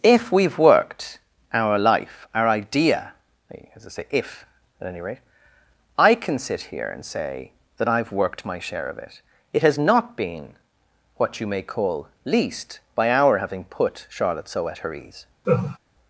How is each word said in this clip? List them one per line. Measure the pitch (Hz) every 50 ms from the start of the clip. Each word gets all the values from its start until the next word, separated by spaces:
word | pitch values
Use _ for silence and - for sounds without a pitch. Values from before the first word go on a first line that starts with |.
| -
If | 214 240 226 - -
we've | 180 190 196 160 -
worked | - 156 156 117 - - - - - - - - - _ _ _ _ _ _ -
our | 117 113 107 104
life, | 104 101 113 107 80 - - - - - _ -
our | 110 113
idea | 113 110 107 101 - - 139 165 156 104 73 - - - _ _ _ _ _ _ _ - - - _ _
as | - -
I | -
say | - - - _
if | - 131 - - - - - _ _ _ _ _ _ _
at | -
any | 92 90 87
rate | 87 98 120 - _ _ _ _ _ _ _ _ _ _ _ _ _ _ _
I | - 165 208 240
can | 233 - - 151 123
sit | - - 95 -
here | - - - 67 57 50 50
and | 64 -
say | - - - 78 69 67 65 65 - _ _ _ _ _
that | _ 117
I've | 117 113 117 113 92
worked | 101 98 98 - - - -
my | 101 90 87
share | - - 87 85 69
of | 64 -
it | - - - - - _ _ _ _ _ _ -
it | 147
has | 156 156 135
not | 147 147 170 226 240 233 - -
been | - 101 87 85 78 73 - - _ _ _ _ _ _ _ _ _ _ _ _
what | _ 120 - - -
you | 113
may | 104 101 95
call | 92 - - 117 104 92 85 73 71 _ _ _ _
least | 131 175 240 165 - - - - _ - - _ _ _
by | - 113 117
our | 123 135 143 139 110
having | 95 101 92 98 92 92
put | _ - - 120 - - - - _
Charlotte | - - 107 92 85 78 76 -
so | - 95 85
at | 82 82 -
her | - 82 78
ease. | 71 65 - - - - _ _ _ _ - - - - - - _ _ _ _ _ _